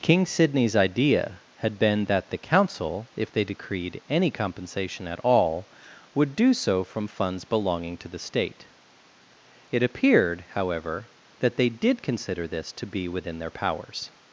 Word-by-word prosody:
King 180 +3 +6
Sidney's 140 - +3
idea 105 +8 +3 0.2
had 110 -2 -2
been 105 0 +3
that 95 -2 0
the - - -3
Council, 185 - +1
if 110 - -3
they 105 - +2
decreed 95 -2 -7
any 165 +3 +3
compensation 95 -3 -5
at 85 +1 -7
all, 120 -10 +3 0.5
would 140 -1 +2
do 255 +3 +6
so 230 - +1
from 105 +3 -6
funds 95 -4 -4
belonging 85 -6 -1
to - - -13
the - - -11
State. - - -3 1.1
It 120 0 +2
appeared, 125 - +4
however, 85 -4 -3 0.3
that - - +2
they 125 -1 +4
did 235 - +1
consider 95 - -4
this 80 -1 -6
to - - -8
be 90 -2 -5
within 85 -2 -6
their 80 0 -7
powers. - - -4
105 Hz, 155 wpm, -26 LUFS, 90-135 Hz, 1.1 s, King